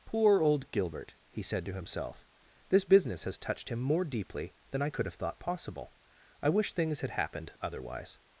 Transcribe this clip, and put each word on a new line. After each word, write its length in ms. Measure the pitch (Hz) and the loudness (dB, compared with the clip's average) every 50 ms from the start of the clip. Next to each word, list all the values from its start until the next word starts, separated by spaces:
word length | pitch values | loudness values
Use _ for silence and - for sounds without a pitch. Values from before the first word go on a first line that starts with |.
| _ | _
"Poor 360 | - - 220 220 208 202 190 | -4 0 4 6 6 6 6
old 280 | 160 151 151 143 135 - | 6 4 4 2 -2 -2
Gilbert," 440 | - 107 92 85 78 73 - - - _ _ _ | -2 -2 -2 0 -4 -8 -10 -10 -16 _ _ _
he 120 | - 110 | -8 -6
said 240 | 101 - 113 95 85 | -4 -2 -2 -2 -2
to 80 | 87 90 | -4 -6
himself, 520 | 92 85 - - 90 69 60 - - - _ _ _ _ - _ _ _ - | -6 -8 -6 -4 -4 -4 -6 -8 -14 -20 _ _ _ _ -20 _ _ _ 2
"this 140 | - 202 - | 2 2 6
business 400 | - 190 196 151 127 90 82 - | 8 6 8 8 4 -4 -2 -4
has 120 | 98 92 | -4 -4
touched 320 | - - - 107 - - - | -4 -4 -4 -6 -4 -4 -6
him 100 | 117 113 | -4 -2
more 240 | 123 135 151 175 185 | 0 0 2 0 0
deeply 500 | 151 131 110 95 - - 71 80 98 - _ _ - | -2 -2 -4 -4 -4 -6 -6 -6 -6 -10 _ _ -6
than 100 | - - | -4 -2
I 80 | - 170 | -2 -2
could 160 | - - - | -2 -2 -2
have 100 | 90 - | -2 -2
thought 240 | - 92 82 - - | -4 -4 -4 -4 -4
possible. 540 | - - 180 170 - - - 73 62 - _ _ _ _ _ - - - _ _ | -4 -4 -4 -4 -6 -10 -8 -8 -12 -12 _ _ _ _ _ -20 -20 -20 _ _
I 80 | - 147 | 0 2
wish 240 | 170 214 208 - - | 2 2 0 0 0
things 280 | - 165 160 151 143 | -2 0 0 0 -2
had 100 | - 120 | -4 -4
happened 420 | - - 78 - - 78 80 78 - - | -2 -2 -2 -2 -4 -8 -8 -8 -10 -8
otherwise. 560 | - 85 80 67 64 60 64 53 - - - - _ _ _ _ | -6 -6 -6 -6 -8 -6 -8 -8 -10 -10 -16 -18 _ _ _ _